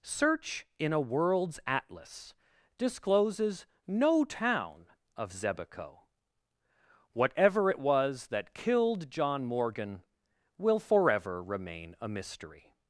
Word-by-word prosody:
Search 320 +2 0
in 155 0 0
a 155 - +3
worlds 165 +6 0
atlas - - -5 0.4
discloses 210 -4 +1 0.2
no 295 - +4
town 230 - -2 0.3
of 110 -4 -7
Xebico. 95 0 -7 1.1
Whatever 200 +1 +4
it - - +2
was 135 -3 +1
that 105 - -5
killed 230 - +1
John 140 +1 -1
Morgan 115 -6 -4 0.5
will 220 +3 +3
forever 160 - +3
remain 85 -3 -9
a 115 - -7
mystery. 100 -1 -11
155 Hz, 100 wpm, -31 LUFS, -, 1.1 s, no